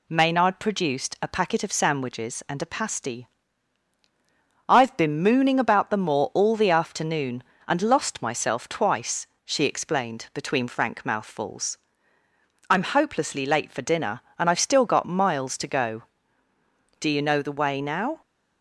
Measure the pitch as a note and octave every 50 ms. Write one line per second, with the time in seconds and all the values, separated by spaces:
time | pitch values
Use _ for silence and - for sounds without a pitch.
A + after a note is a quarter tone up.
0 | _ _ D#3+ E3 D#3+ E3 E3+ F3 F3 F#3 F#3+ _ - A3 G3 - F#3 D3 B2+ C3+
1 | - - - _ - - - - A3+ - - A3 - G3+ - - F#3+ E3 D3 C#3
2 | C3 A#2+ - - A2+ A#2+ - - - - C#3+ C#3 E3 _ - - A3 - - -
3 | - C#3+ A#2+ A#2+ A#2+ _ _ _ _ _ _ _ _ _ _ _ _ _ _ _
4 | _ _ _ _ _ _ _ _ _ _ _ _ _ - F#3+ A#3 C4 B3 - -
5 | E3 D3+ D3 D3+ E3+ G#3 A#3+ C4+ C4+ C4+ C4+ C4 A#3+ A3+ G#3 G3+ - _ G#3+ G3+
6 | F#3+ D#3+ C#3+ C#3+ C#3+ - _ F3 G3+ A3 A3+ G#3 A3 F#3+ E3 D#3+ D#3+ - - -
7 | D#3+ D#3+ D#3+ D#3 C#3 B2+ A#2+ B2+ - _ _ _ _ - E3+ F3 G3 A3+ B3+ C#4+
8 | - - - - - A2+ A#2+ - - B2+ A2 A#2+ - - - - A3 F#3+ D3 A2+
9 | A#2+ - - - - _ _ _ _ - - - D3+ A#2 - - - - D#3 C#3
10 | A#2+ A#2 A2 A2+ - - _ D3 - - - C3 B2 A#2+ - - C3 A2+ - -
11 | - C3 A2 G#2+ A2 - - - A2 F#2+ A2+ - - - - _ _ _ _ _
12 | _ _ _ _ _ _ _ _ _ _ _ _ _ _ F#3+ G3+ E3+ - - C#4
13 | D#4 - - - D3 - - C#3+ C3+ C3+ D#3 D3+ - - - - B2+ - D#3+ E3
14 | C#3 G2+ G#2+ B2+ _ _ _ - F3 F3 F3 - - - C#4+ C4+ A#3+ - D#3+ D3
15 | - C3+ F3 F#3+ G3 F#3+ D#3+ C#3 C3 C3 - - - C#3+ - C3+ B2 A2+ A2 A#2
16 | - _ _ _ _ _ _ _ _ _ _ _ _ _ _ _ _ _ _ _
17 | - D#3 D3 C#3+ D3 D3+ D3 D3 C#3 D3 C#3+ C#3+ D3 C#3+ C#3 C3+ C#3+ D3 D3+ F3
18 | G#3+ C4+ D#4+ - _ _ _ _ _ _ _ _